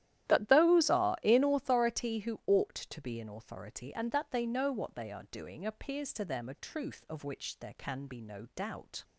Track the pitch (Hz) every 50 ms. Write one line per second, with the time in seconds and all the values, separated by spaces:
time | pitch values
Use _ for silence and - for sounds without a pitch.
0 | _ _ _ _ _ - 220 - 214 - 269 294 339 330 349 349 302 - 143 127
1 | 107 104 - - - 208 233 254 277 285 285 277 - - 254 240 240 233 240 -
2 | - 233 226 220 196 233 226 - _ - 202 190 - - - - - _ - 147
3 | 143 127 117 117 110 107 104 110 - - 113 98 98 104 _ - 120 - - -
4 | 233 240 - 285 311 _ - 240 240 233 233 254 269 285 262 220 156 - _ 123
5 | 113 107 101 98 - - - 113 - 80 95 131 185 214 214 _ - - 269 285
6 | 294 - - - 202 175 139 120 117 120 139 _ - - - 302 269 147 - -
7 | _ - 160 147 - 143 139 _ - - - _ - 107 107 - - 151 131 135
8 | 139 131 131 120 113 104 104 101 113 139 _ - 190 220 156 95 - _ - -
9 | - _ _